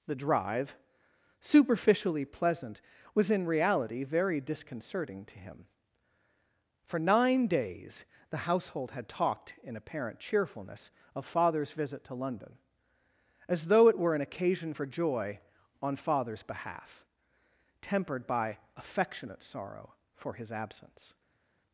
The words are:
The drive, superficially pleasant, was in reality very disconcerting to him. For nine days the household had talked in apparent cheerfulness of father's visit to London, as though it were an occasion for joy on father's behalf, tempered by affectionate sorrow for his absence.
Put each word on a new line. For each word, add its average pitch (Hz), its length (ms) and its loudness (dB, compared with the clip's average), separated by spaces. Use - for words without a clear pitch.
The 151 80 -2
drive, 127 600 0
superficially 202 840 4
pleasant, 156 560 -2
was 208 180 2
in 190 140 4
reality 156 580 2
very 160 380 0
disconcerting 131 840 -6
to - 140 -20
him. 92 260 -16
For - 160 -4
nine 240 480 4
days 120 580 -2
the - 140 -6
household 170 460 -2
had 120 160 -8
talked - 560 -4
in 123 120 -10
apparent 117 440 -8
cheerfulness 107 720 -4
of 135 100 -6
father's 160 460 2
visit 147 340 -4
to - 80 -10
London, 127 440 -8
as 165 200 -2
though 226 200 10
it 226 100 6
were 170 180 2
an 143 60 0
occasion 170 520 -2
for 147 160 -6
joy 123 540 -2
on 139 140 -2
father's 127 460 -2
behalf, - 600 -14
tempered 170 440 -2
by 113 320 -2
affectionate - 680 -8
sorrow 104 520 -12
for - 200 -8
his 113 180 -12
absence. - 640 -10